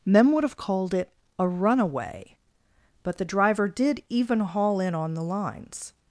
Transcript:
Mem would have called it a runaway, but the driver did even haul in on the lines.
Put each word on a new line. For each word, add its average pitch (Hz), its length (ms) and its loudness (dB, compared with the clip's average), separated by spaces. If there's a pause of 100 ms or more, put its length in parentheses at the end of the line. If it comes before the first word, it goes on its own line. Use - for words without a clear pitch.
Mem 220 260 8
would 302 120 2
have 285 140 -4
called 190 360 -4
it 180 180 -2 (260)
a 180 100 0
runaway, 180 880 -2 (680)
but 180 140 -6
the 185 80 -4
driver 202 420 2
did 254 420 -2
even 240 300 0
haul 202 400 0
in 185 160 -2
on 160 180 -4
the 165 100 -6
lines. - 680 -8 (160)